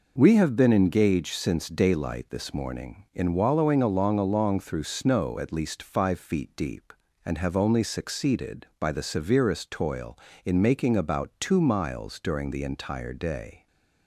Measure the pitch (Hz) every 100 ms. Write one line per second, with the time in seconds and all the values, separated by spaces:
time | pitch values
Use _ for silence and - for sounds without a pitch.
0 | _ - 160 226 170 117 127 107 95 107
1 | 104 92 78 - - 82 - 82 92 80
2 | 67 60 - 60 - 73 65 62 64 -
3 | - - 90 87 113 156 151 143 120 95
4 | 101 104 95 107 107 98 - 85 73 -
5 | 131 120 69 57 71 80 78 - - 110
6 | 95 90 - 78 - - 71 52 _ -
7 | _ _ 92 80 87 92 104 117 107 -
8 | - - 147 117 - 57 - _ 78 73
9 | - 90 80 131 120 85 - - 82 64
10 | 58 - - - - 90 110 135 135 110
11 | 80 73 69 _ - 190 156 104 76 58
12 | 53 - 95 76 69 67 69 69 - 67
13 | 60 64 82 67 55 - _ _ _ _